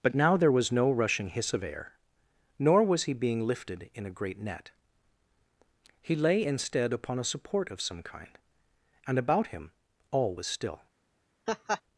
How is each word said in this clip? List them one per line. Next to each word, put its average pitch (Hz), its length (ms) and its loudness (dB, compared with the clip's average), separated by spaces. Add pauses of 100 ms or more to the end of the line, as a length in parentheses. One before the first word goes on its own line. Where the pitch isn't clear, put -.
But 123 140 2
now 156 200 6
there 170 160 6
was 123 200 4
no 123 200 4
rushing 110 380 0
hiss 113 240 -4
of 95 100 -2
air, 76 300 -10 (640)
nor 170 260 6
was 185 200 2
he 143 100 -2
being 117 320 -2
lifted 101 480 -6
in 104 120 -10
a 95 60 -8
great 95 280 -8
net. 104 320 -10 (1300)
He 165 140 -2
lay 156 280 2
instead 131 480 -2
upon 123 280 -4
a 123 40 -4
support - 460 -4
of 95 120 -10
some 85 200 -6
kind, - 360 -16 (680)
and 131 140 0
about 151 280 2
him 78 240 -12 (400)
all 117 240 0
was 87 140 -8
still. - 360 -6 (1160)